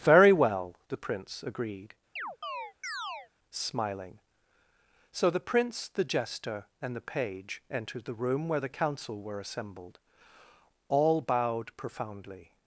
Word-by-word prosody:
Very 185 +6 +13
well," 95 - +3
the - - -5
Prince - - -6
agreed, 105 -4 -6 1.6
smiling. 95 -5 -3 0.9
So 180 - +4
the 180 +1 0
Prince, 240 +1 +1
the 190 - 0
Jester, 105 - -3 0.2
and 125 -2 -5
the 115 - -10
Page 95 +1 -4
entered 125 -2 -6
the 125 -4 -7
room 130 +6 0
where 155 -3 +2
the 135 - -3
Council 135 -7 -3
were 105 -1 -7
assembled. 95 -3 -9 0.9
All 155 +3 +5
bowed 120 -3 0
profoundly. 100 -5 -10
120 Hz, 120 wpm, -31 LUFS, 100-150 Hz, 1.6 s, Very